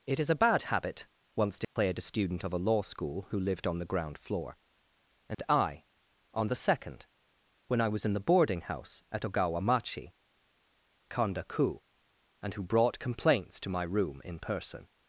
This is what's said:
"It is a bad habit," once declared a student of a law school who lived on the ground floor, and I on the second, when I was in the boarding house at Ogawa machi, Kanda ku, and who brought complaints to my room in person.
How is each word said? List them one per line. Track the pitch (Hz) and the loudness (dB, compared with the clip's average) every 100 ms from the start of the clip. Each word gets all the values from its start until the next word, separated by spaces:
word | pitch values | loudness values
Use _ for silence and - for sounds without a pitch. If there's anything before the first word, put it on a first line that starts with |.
| - | -2
"It | 131 | 0
is | 147 | 2
a | 160 | 4
bad | 233 180 | 4 4
habit," | - 95 90 - - _ _ | 2 -2 -2 -8 -14 _ _
once | - 104 - | 0 0 0
declared | - - 98 87 | -4 2 2 2
a | - | 0
student | 110 95 87 | 0 0 -2
of | 95 | -2
a | 87 | -2
law | 98 110 | 2 2
school | 98 - 76 78 - | 0 -4 -4 -6 -4
who | 104 | -2
lived | 95 92 95 | 0 0 -2
on | 85 | -4
the | |
ground | 85 92 78 73 | -2 -2 -4 -10
floor, | - 98 67 - _ _ _ _ _ _ _ | -6 -4 -4 -12 _ _ _ _ _ _ _
and | 110 - | -10 0
I | 147 90 71 _ _ _ _ _ | 2 2 -4 _ _ _ _ _
on | 110 107 | -4 0
the | |
second, | 123 - 165 - 64 - _ _ _ _ _ _ | 2 2 0 -2 -14 -20 _ _ _ _ _ _
when | 120 | 2
I | 113 | 2
was | 107 | 2
in | 107 | 2
the | 101 101 | 0 4
boarding | 180 147 87 | 4 4 0
house | - 69 - - _ | -4 -6 -4 -4 _
at | 110 | -6
Ogawa | 107 101 90 85 | -2 0 0 0
machi, | 101 123 - - - _ _ _ _ _ _ _ _ _ _ | 2 0 0 -10 -12 _ _ _ _ _ _ _ _ _ _
Kanda | - 107 90 | 0 0 0
ku, | - - 123 - _ _ _ _ _ _ | -4 0 0 0 _ _ _ _ _ _
and | 104 | -8
who | 101 | -6
brought | 92 113 117 - | 2 4 4 2
complaints | 127 117 160 120 87 - | -6 0 2 2 0 -8
to | 101 | -4
my | 90 | -2
room | 87 101 87 67 | 0 0 0 -4
in | - 85 | -10 -8
person. | - 98 - 55 - _ | -4 -4 -4 -6 -14 _